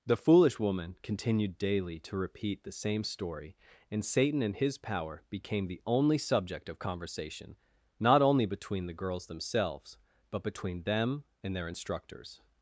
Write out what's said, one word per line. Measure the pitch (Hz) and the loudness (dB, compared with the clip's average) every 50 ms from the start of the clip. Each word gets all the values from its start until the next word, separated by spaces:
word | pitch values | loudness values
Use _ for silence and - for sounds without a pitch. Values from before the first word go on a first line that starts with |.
| _ | _
The | - 120 | 0 0
foolish | - - 156 160 180 175 131 - - | 2 6 8 8 10 8 6 4 2
woman | 110 101 95 90 85 87 92 _ - | 0 0 0 -2 -4 -8 -12 _ -6
continued | - 107 98 - 120 113 107 107 98 85 _ | -6 -4 -2 0 0 2 2 2 0 -2 _
daily | 101 98 101 98 92 87 82 80 | 0 2 2 2 0 -2 -8 -10
to | - - - | -10 -6 -4
repeat | 95 92 87 _ - - 104 98 - _ | -4 -4 -4 _ -6 -4 -4 -4 -4 _
the | 95 | -14
same | - - - 107 107 107 107 | -14 -6 -4 -2 -2 -2 -4
story, | - - - 101 85 80 73 76 80 - _ _ - - _ _ _ | -6 -6 -6 -6 -6 -6 -8 -12 -14 -18 _ _ -20 -20 _ _ _
and | 107 107 104 | -4 -4 -4
Satan | - - 131 131 147 151 143 | 0 2 2 2 4 2 0
and | 120 104 98 | 0 -2 0
his | - 135 143 131 | 0 -2 -2 -2
power | - - - 107 90 80 80 78 - _ _ | -6 -8 -6 -4 -4 -4 -6 -10 -14 _ _
became | 104 101 - - 110 104 95 | -10 -10 -6 -4 -2 -2 -2
the | 87 90 - _ | -4 -6 -8 _
only | 113 120 131 143 151 156 | 0 2 2 4 4 2
subject | 147 - - 131 110 92 87 85 76 _ - | 0 0 0 0 0 0 -2 -8 -8 _ -12
of | 80 | -10
conversation, | _ - 98 90 87 85 82 - - 78 78 - - - - - _ _ _ _ _ _ _ _ _ | _ -6 -6 -6 -6 -8 -8 -8 -8 -8 -8 -10 -14 -14 -16 -18 _ _ _ _ _ _ _ _ _
not | 110 120 135 143 | 6 6 8 8
only | 139 139 143 135 113 | 8 6 6 4 4
between | 92 98 - - - 104 95 87 | 2 0 -6 -6 -6 -4 -4 -4
the | 87 82 | -6 -8
girls | - 95 92 90 90 - | -6 -4 -4 -4 -6 -8
themselves, | - 82 82 - - - 117 98 85 76 69 _ - - _ _ _ _ _ _ _ | -10 -10 -10 -8 -2 0 0 0 0 -4 -8 _ -20 -20 _ _ _ _ _ _ _
but | - 98 | -8 -4
between | - 107 - - - 92 87 87 | -4 -6 -6 -4 -6 -6 -6 -4
them | 85 104 107 110 113 123 139 147 143 _ _ _ | -2 0 0 2 2 0 -2 -4 -8 _ _ _
and | - 98 92 | -6 -4 -4
their | 92 85 | -4 -4
instructors. | 85 87 - - - 90 80 _ - - - 62 - - _ _ _ _ _ | -6 -8 -8 -6 -6 -6 -6 _ -12 -18 -16 -16 -16 -18 _ _ _ _ _